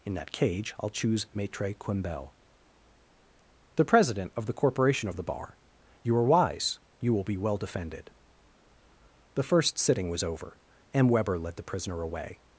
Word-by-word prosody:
"In 100 - -5
that 90 - -8
cage, 100 +5 -1
I'll 105 - -3
choose 110 0 0
Maître 100 0 -5
Quimbel." 95 -7 -5 1.4
"The 160 - +5
president 115 - +4
of 115 - -4
the - - -3
corporation 130 -4 +2
of 90 - -6
the 90 - -7
bar. - - -8 0.4
You 115 0 +1
are 120 - +4
wise, - - +4 0.2
you 120 -1 +2
will 100 -3 0
be 100 -1 -3
well 105 +1 -1
defended." 80 -5 -8 1.2
The 135 - 0
first 150 0 +4
sitting 95 -12 +3
was 85 0 -1
over. 80 -1 -7 0.4
M. 130 -2 +6
Weber 110 -6 +3
led 85 +1 -8
the - - -11
prisoner 90 -2 -6
away. 80 0 -8
105 Hz, 160 wpm, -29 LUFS, 90-120 Hz, 1.4 s, M